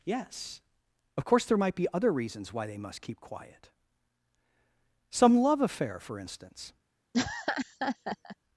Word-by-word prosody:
"Yes. - - -6 0.6
Of - - -3
course 245 0 +5
there 225 - +3
might 190 -2 +1
be 180 - 0
other 225 +8 +3
reasons 110 -6 -5
why 110 -2 -5
they 105 -1 -11
must 100 -3 -11
keep - - -11
quiet. - - -17 1.4
Some 240 0 +8
love 285 +3 +4
affair, 160 - -1
for 105 -4 -11
instance." 90 -3 -13
175 Hz, 125 wpm, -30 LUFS, -, 1.4 s, Some